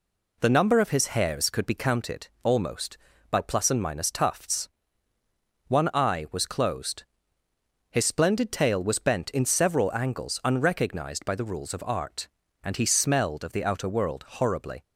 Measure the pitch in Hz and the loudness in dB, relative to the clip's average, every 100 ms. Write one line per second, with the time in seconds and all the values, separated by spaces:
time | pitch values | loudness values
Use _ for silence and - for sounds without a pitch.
0 | _ _ _ _ 117 131 208 233 208 139 | _ _ _ _ 4 4 6 4 4 0
1 | - 120 87 71 - - - 110 135 120 | 0 0 0 0 -2 -2 -2 -2 0 0
2 | - - - _ 117 123 80 62 - - | -2 -10 -12 _ 2 2 2 -4 -10 -12
3 | _ _ _ 101 - 110 - 127 87 76 | _ _ _ -2 0 0 2 0 0 -2
4 | - - 135 - - - - _ _ _ | -4 0 0 0 -6 -6 -6 _ _ _
5 | _ _ _ _ _ _ _ 131 165 139 | _ _ _ _ _ _ _ 0 2 2
6 | 127 85 78 92 - - 113 67 - - | 0 0 -4 -6 -4 0 -2 -2 -8 -10
7 | - _ _ _ _ _ _ _ _ 120 | -16 _ _ _ _ _ _ _ _ 0
8 | - - 170 214 233 - 135 98 92 - | 0 2 2 2 -2 0 2 2 0 0
9 | - 104 80 135 127 - 175 160 98 113 | 0 0 -2 -2 0 2 2 2 0 0
10 | 131 117 - - 127 127 156 180 113 87 | -2 -4 -6 -4 0 2 2 0 -2 -2
11 | 69 73 - 98 113 85 71 95 - 107 | -8 -6 -4 -4 -4 -6 -6 -8 -4 -4
12 | 69 - - _ _ _ 98 98 113 - | -4 -10 -12 _ _ _ -6 -2 2 2
13 | 139 139 95 76 85 101 98 95 98 110 | 2 2 0 -2 -6 -2 -2 -2 -2 0
14 | 90 67 - - 123 82 67 65 _ | -2 -4 -12 -2 0 0 -6 -12 _